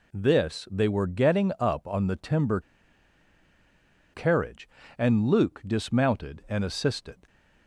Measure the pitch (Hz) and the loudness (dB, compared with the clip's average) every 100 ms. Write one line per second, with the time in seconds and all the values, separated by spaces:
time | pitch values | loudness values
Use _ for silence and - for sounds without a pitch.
0 | _ 98 110 156 80 - - 95 107 101 | _ -2 2 2 0 -8 -8 0 0 0
1 | 95 90 135 185 196 - 117 76 87 98 | -2 2 2 2 0 0 -2 -2 -4 -2
2 | 95 92 - 156 135 101 _ _ _ _ | -2 -2 -2 -2 0 -2 _ _ _ _
3 | _ _ _ _ _ _ _ _ _ _ | _ _ _ _ _ _ _ _ _ _
4 | _ - 160 165 71 - - - - - | _ -6 0 0 -2 -12 -20 -20 -20 -2
5 | 120 110 110 208 123 - 98 110 - 120 | 2 2 4 4 2 -2 -4 -4 0 2
6 | 135 104 87 - - 104 95 - 143 - | 2 0 -6 -14 -6 -4 -4 -2 -4 -4
7 | - - _ _ _ _ | -14 -20 _ _ _ _